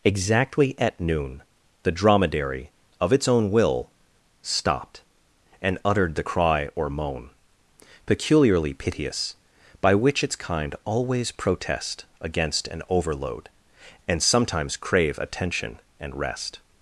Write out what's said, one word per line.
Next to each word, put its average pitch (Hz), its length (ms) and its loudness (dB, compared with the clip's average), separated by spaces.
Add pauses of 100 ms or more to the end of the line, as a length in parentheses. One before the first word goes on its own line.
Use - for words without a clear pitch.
Exactly 110 760 2
at 117 200 0
noon 73 460 -4 (400)
the 92 80 0
dromedary, 80 760 2 (300)
of 90 140 2
its 139 120 0
own 117 240 2
will, 82 380 2 (540)
stopped, - 600 -4 (600)
and 95 240 -2
uttered 98 300 2
the 78 80 -2
cry 78 520 2
or 76 160 -2
moan, 71 400 -6 (760)
peculiarly 104 680 4
piteous, - 600 -6 (440)
by 95 140 6
which 127 300 2
its - 120 -6
kind 76 380 -4 (100)
always 123 460 -2
protest - 760 -4 (140)
against 80 480 -2
an 82 220 -10
overload, 73 600 -2 (580)
and 85 140 0
sometimes 90 540 0
crave 82 440 0
attention - 600 -6 (200)
and 69 160 -10
rest. - 440 -8 (220)